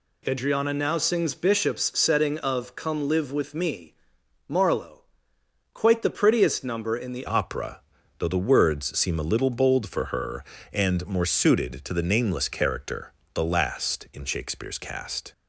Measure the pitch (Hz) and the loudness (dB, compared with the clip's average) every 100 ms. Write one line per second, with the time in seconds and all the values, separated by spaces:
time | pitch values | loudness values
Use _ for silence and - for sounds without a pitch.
0 | _ _ - 131 135 139 143 143 147 160 | _ _ -4 -2 -2 0 -2 -2 -2 0
1 | - 175 165 - 180 202 143 117 - - | 0 0 -2 0 2 2 0 -2 -4 0
2 | - 147 147 151 139 127 113 - 156 156 | 2 2 2 0 -2 -2 -4 -8 -4 -2
3 | 143 160 139 147 143 156 180 98 80 _ | 0 0 0 -4 -4 -4 -4 -4 -12 _
4 | _ _ _ _ - 160 190 120 85 78 | _ _ _ _ -4 2 4 2 -2 -20
5 | _ _ _ _ _ _ _ - 226 233 | _ _ _ _ _ _ _ 2 4 4
6 | 190 - 208 233 185 - 127 117 110 117 | 2 4 4 6 4 4 -4 -4 -2 -2
7 | 127 127 - 110 - - 55 - _ _ | -4 -8 0 0 0 -6 -6 -10 _ _
8 | _ _ 85 92 104 127 82 73 - - | _ _ 0 0 4 6 6 2 -4 -2
9 | - 82 78 113 131 120 131 131 101 - | -2 -2 0 2 0 2 2 2 0 -6
10 | 65 64 58 62 - - - 98 95 90 | -4 -4 -6 -8 -12 -20 -8 0 2 0
11 | 85 92 87 - 165 104 65 65 - 87 | 0 -2 0 2 4 4 0 -6 -4 -2
12 | 85 110 117 78 - - 71 62 - 55 | 0 0 0 -2 -4 -2 -2 -2 -8 -10
13 | - _ _ - 82 85 67 - - - | -10 _ _ -4 0 0 -2 -4 -6 -6
14 | - - 67 65 - - 53 - - 50 | -10 -12 -8 -8 -8 -10 -10 -10 -8 -10
15 | - - - _ | -8 -10 -10 _